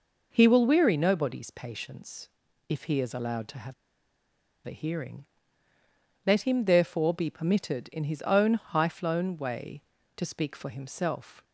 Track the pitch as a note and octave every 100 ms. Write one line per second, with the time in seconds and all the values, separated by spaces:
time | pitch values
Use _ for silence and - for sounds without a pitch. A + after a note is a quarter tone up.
0 | _ _ _ - A#3 B3 A#3+ D#4 D4+ D3+
1 | E3+ F#3 C#3 B2 A#2+ - B2 A2 - -
2 | - - - _ _ _ _ - - C#3+
3 | B2 B2+ A#2+ A#2 A2 C3 A2 - _ _
4 | _ _ _ _ _ _ - - D#3 E3+
5 | A#2+ A#2+ C#3 _ _ _ _ _ _ _
6 | _ _ - G3+ - B3+ G3 F3 E3+ E3+
7 | D#3+ E3+ D#3+ - E3 G3 - C3 - D#3+
8 | D3 D#3 - G3 G#3+ A3+ - D#3+ E3 -
9 | E3+ E3+ F#3 E3 C3+ A#2+ - C#3+ _ _
10 | _ - F3 - D3+ - C#3 A2+ C3+ -
11 | F3 B2+ - - _